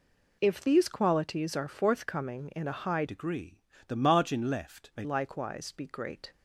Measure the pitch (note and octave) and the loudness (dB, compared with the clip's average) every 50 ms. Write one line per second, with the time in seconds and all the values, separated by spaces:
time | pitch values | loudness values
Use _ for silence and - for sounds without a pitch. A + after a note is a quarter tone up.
0 | _ _ _ _ _ _ _ _ G3+ G3+ F#3 - - C4+ C#4+ E4+ F4+ - - - | _ _ _ _ _ _ _ _ 2 2 2 2 0 4 6 6 4 4 0 2
1 | G#3+ F3+ E3 D#3 D#3 - - D#3+ D#3 D#3+ - D3 C#3 D3 - - G3 G#3 A#3 - | 4 4 4 4 0 -2 -4 -4 -4 -2 -2 -4 -6 -6 -4 0 2 2 2 2
2 | - - - D#3 C#3 B2+ B2 B2+ C#3+ C#3+ - - D#3+ C#3+ C#3 - - F#3+ F3 D#3+ | -4 -6 -4 -4 -4 -4 -6 -8 -10 -10 -8 -6 -4 -4 -6 -4 -4 -2 0 0
3 | D#3 - A#2 - - E3+ F3 B2+ E2 E2+ - _ _ _ _ - - - B2 A#2 | -2 -2 -4 -6 -4 -4 -4 -4 -6 -10 -18 _ _ _ _ -20 -10 -6 -2 2
4 | B2+ D3 E3 E3+ E3 - C#3+ A#2 A#2 B2+ C#3 A2 D#2 - - - - - _ - | 6 6 6 6 6 4 0 -2 0 -2 -2 -4 -6 -10 -18 -20 -20 -16 _ -8
5 | G#2+ D3 C#3+ C3+ C#3 - - - B2+ G#2+ - - - - - - C#3 - - - | -6 -2 -2 -2 -4 -4 -6 -8 -8 -6 -8 -10 -12 -12 -12 -12 -12 -12 -8 -8
6 | A#2 A#2 - _ - - _ _ | -8 -8 -8 _ -16 -20 _ _